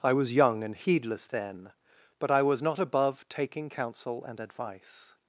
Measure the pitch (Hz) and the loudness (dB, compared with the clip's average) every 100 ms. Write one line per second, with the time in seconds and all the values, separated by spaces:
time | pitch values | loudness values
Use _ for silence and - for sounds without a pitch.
0 | 131 135 127 123 131 110 110 107 - 170 | 4 2 2 6 6 4 -6 -4 2 2
1 | 117 107 - 117 101 92 95 _ _ _ | 2 -6 -4 -6 -6 -10 -16 _ _ _
2 | _ _ 143 139 139 135 156 151 165 135 | _ _ 2 4 4 2 0 -2 0 2
3 | 139 135 - - 139 156 151 - 120 113 | 2 -2 -12 -6 -4 -4 -10 -6 -8 -6
4 | 131 120 - 110 110 - 117 95 - - | -8 -8 -10 -12 -12 -10 -10 -10 -18 -18
5 | - _ | -20 _